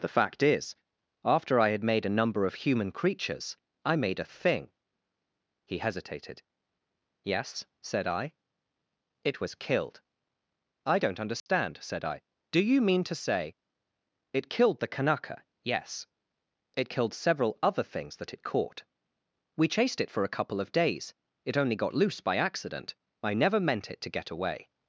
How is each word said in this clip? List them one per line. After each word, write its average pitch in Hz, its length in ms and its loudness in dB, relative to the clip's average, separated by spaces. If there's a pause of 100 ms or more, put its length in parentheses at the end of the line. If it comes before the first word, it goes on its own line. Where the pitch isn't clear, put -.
"The 90 60 -4
fact - 360 2
is, 139 320 2 (480)
after 127 360 4
I 110 100 6
had 104 140 0
made 110 220 2
a 101 120 2
number 107 280 2
of 90 100 -2
human 117 360 0
creatures - 640 -4 (300)
I 156 100 4
made 104 240 0
a 80 60 -4
Thing," 113 460 -2 (960)
He 92 120 -6
hesitated. 82 640 -8 (840)
"Yes?" 98 420 -4 (160)
said 95 260 -2
I. 95 260 -4 (920)
"It - 160 -2
was 92 160 -4
killed." 92 460 -2 (840)
"I 165 120 2
don't 117 220 0
understand," 110 640 -2
said 87 220 -6
I; 76 180 -6 (280)
"do 160 100 2
you 247 220 4
mean 185 220 4
to 170 120 -4
say," 90 400 -2 (760)
"It 131 160 -2
killed 226 300 4
the 117 80 -2
Kanaka, - 560 -2 (200)
yes. - 440 -4 (680)
It 131 140 0
killed 117 240 0
several 139 480 0
other 185 220 2
things 73 340 -8
that - 160 -10
it - 100 -18
caught. - 400 -2 (720)
We 160 120 2
chased - 340 0
it - 100 -2
for 104 120 0
a 98 120 -2
couple 101 240 -2
of 98 120 -4
days. 160 420 0 (320)
It 131 120 -2
only 131 180 2
got 98 180 0
loose 180 280 2
by 95 160 2
accident, 92 580 -4 (260)
I 104 120 0
never 185 260 4
meant 139 320 0
it - 100 -12
to 90 160 -8
get - 140 -8
away. 85 380 -4 (180)